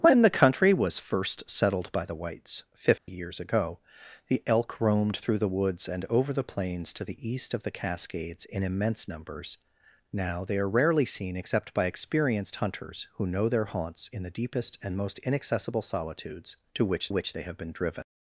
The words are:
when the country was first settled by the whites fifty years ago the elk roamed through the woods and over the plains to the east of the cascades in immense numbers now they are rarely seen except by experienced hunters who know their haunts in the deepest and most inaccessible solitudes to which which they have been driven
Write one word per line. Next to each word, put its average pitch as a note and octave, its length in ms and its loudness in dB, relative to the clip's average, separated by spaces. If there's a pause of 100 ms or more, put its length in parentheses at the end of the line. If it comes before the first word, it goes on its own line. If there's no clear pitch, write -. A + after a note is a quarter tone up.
when D4+ 220 8
the A3 80 8
country F3+ 420 6
was G#2+ 240 2
first - 500 -2
settled F#2+ 440 4
by F2 140 -2
the E2+ 100 -6
whites - 480 -2 (100)
fifty - 380 2
years F2 280 -8
ago F2 380 0 (520)
the C3 180 2
elk A#2 340 2
roamed G#2 340 4
through - 220 0
the G2 180 0
woods F#2+ 320 0
and F2+ 180 -4
over C3+ 280 0
the C3+ 100 -2
plains F2+ 500 -4
to - 120 -4
the A2 240 -8
east B2+ 240 -4
of A2 80 -4
the - 80 -4
cascades E2+ 760 -4
in G2 180 -4
immense G2 440 0
numbers D#2 520 -8 (520)
now F2+ 320 -2
they G2 140 -2
are G2 100 0
rarely C#3 380 4
seen F#2 320 -4
except - 380 -2
by F#2+ 100 2
experienced A2 720 0
hunters - 600 -6
who G2+ 100 0
know F#2 200 0
their A#2 180 0
haunts E2+ 420 -4
in G2 160 -8
the F2 100 -8
deepest - 480 -4
and F#2+ 160 -4
most G2 220 -2
inaccessible B2 640 -2
solitudes D#2+ 760 -6 (160)
to - 100 0
which F#2+ 280 0
which G2 260 -2
they D#2+ 80 -6
have E2+ 160 -10
been E2 160 -10
driven - 280 -4 (320)